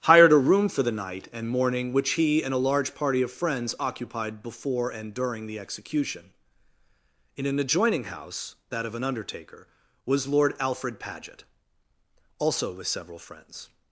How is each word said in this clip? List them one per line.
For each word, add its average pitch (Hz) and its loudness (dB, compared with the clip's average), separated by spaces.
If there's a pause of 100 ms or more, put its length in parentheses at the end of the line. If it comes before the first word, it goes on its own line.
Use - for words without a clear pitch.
hired 170 10
a 151 8
room 185 4
for - 0
the 120 2
night 95 -6
and 113 -6
morning, 123 0
which 131 2
he 156 2
and 135 -4
a 131 0
large 135 0
party 135 0
of 123 -2
friends 131 -4
occupied 113 -6
before 123 -4
and 107 -10
during 117 -4
the 107 -8
execution; 101 -6 (1040)
in 139 -4
an 139 0
adjoining 151 2
house, 87 -12 (140)
that 117 -4
of 107 -6
an 117 -6
undertaker, 92 -8 (400)
was 131 0
Lord 143 2
Alfred 127 -4
Paget, - -12 (920)
also 147 0
with 92 -12
several 87 -8
friends. - -18 (220)